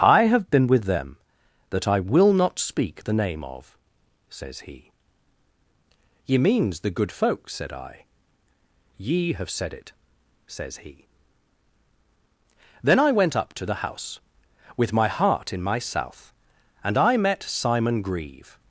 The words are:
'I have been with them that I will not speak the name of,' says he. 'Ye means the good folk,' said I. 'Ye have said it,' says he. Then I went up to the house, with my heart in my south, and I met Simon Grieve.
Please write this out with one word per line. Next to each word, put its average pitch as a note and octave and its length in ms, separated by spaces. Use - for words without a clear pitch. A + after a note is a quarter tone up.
'I C#3+ 200
have A3 260
been C3 160
with A#2+ 200
them C#2+ 320
that - 180
I G2+ 120
will D3+ 340
not F#3 240
speak - 460
the G#2+ 100
name F#2 300
of,' C2 340
says C2 300
he. - 320
'Ye C3 140
means D3 400
the G#2 100
good G2 220
folk,' - 380
said - 220
I. C2 340
'Ye E3+ 360
have - 160
said - 240
it,' - 200
says C#2 300
he. C2+ 280
Then E3 160
I D4 120
went F#3 240
up - 180
to - 120
the G2+ 100
house, - 440
with A#2 160
my A2 160
heart E3 460
in F2+ 80
my G2 160
south, - 560
and G#2 140
I G#3 180
met C#3 280
Simon A#2 580
Grieve. E2 560